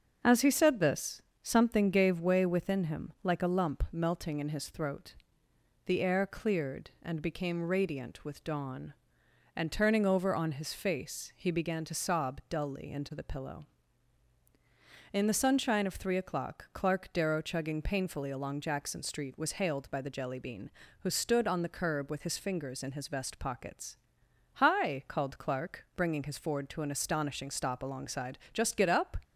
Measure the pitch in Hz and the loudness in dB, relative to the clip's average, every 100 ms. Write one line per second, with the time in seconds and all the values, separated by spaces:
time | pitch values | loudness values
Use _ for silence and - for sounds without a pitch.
0 | _ _ 247 240 277 - 311 240 156 - | _ _ 6 8 6 6 6 6 2 2
1 | - - _ _ - 233 233 220 202 190 | -6 -10 _ _ 2 4 6 4 4 6
2 | 190 175 175 185 185 175 - 196 165 160 | 4 4 4 4 4 2 0 -2 0 -4
3 | - - 185 175 180 185 170 139 - 165 | -6 -6 -2 0 2 2 2 0 -2 0
4 | 170 175 - 147 147 151 - - 151 147 | 0 0 -4 -4 -4 -4 -6 -4 -4 -6
5 | - - _ _ _ _ _ _ - 220 | -14 -20 _ _ _ _ _ _ -2 0
6 | 185 185 196 - 220 185 135 131 - _ | 2 2 0 -2 0 2 0 -6 -14 _
7 | - 160 160 - 180 170 170 190 185 139 | -6 -2 -4 -2 -2 -2 0 2 0 -2
8 | 123 - 147 143 - 147 135 131 147 - | -8 -10 -12 -10 -6 -4 -4 -8 -12 -14
9 | _ _ _ _ _ - 160 - 214 220 | _ _ _ _ _ -4 -4 2 4 6
10 | 196 190 185 - 160 139 156 - 202 147 | 4 4 2 0 0 -4 -8 -4 -2 -2
11 | - - - _ 185 170 160 160 156 156 | -4 -12 -12 _ -2 0 -2 -4 -4 -4
12 | - 170 131 139 _ 160 147 135 151 143 | 0 0 0 -4 _ -4 -2 -6 -8 -6
13 | 143 147 - 139 135 160 147 _ _ _ | -6 -8 -6 -6 -6 -12 -16 _ _ _
14 | _ _ _ _ _ _ _ _ - - | _ _ _ _ _ _ _ _ -20 -20
15 | - 202 208 208 262 269 - 208 196 - | -6 0 2 4 4 4 2 2 0 -2
16 | 190 185 - 143 127 - - - 190 185 | -2 -2 -2 -6 -6 -10 -16 0 2 2
17 | - 180 156 156 - 165 156 156 - 202 | 0 0 2 2 0 -2 -2 -2 0 0
18 | 185 151 139 135 139 143 160 143 - - | 0 -2 -4 -4 -4 -4 -2 -2 -4 -8
19 | - - 139 - 156 - 185 143 - 139 | -6 -6 -8 -4 -6 0 0 0 -4 -6
20 | 135 139 127 127 131 98 135 - - - | -6 -6 -6 -6 -8 -10 -12 -16 -20 -6
21 | 185 - - 240 220 175 170 - 175 147 | -2 -2 2 4 4 0 -2 -2 0 0
22 | 139 151 170 - 202 180 143 127 131 139 | -2 -4 -4 -4 -2 -4 -4 -6 -6 -6
23 | 139 139 127 - 139 123 - - - - | -6 -6 -6 -6 -6 -6 -10 -12 -16 -16
24 | _ _ _ _ _ - 294 392 254 135 | _ _ _ _ _ 4 4 6 0 -2
25 | - - 135 - - 135 165 - - - | -4 -2 -2 -4 -2 -2 -4 -12 -12 -2
26 | 175 151 139 139 165 143 139 - 147 139 | 0 0 -4 -6 -4 -4 -4 -6 -4 -4
27 | - 156 147 - 139 - 139 127 135 131 | -2 0 -2 -4 -8 -4 -4 -2 -6 -6
28 | 135 - 127 135 - - 226 - 180 208 | -6 -6 -6 -10 -8 -2 0 4 6 6
29 | 370 - - | 2 -6 -10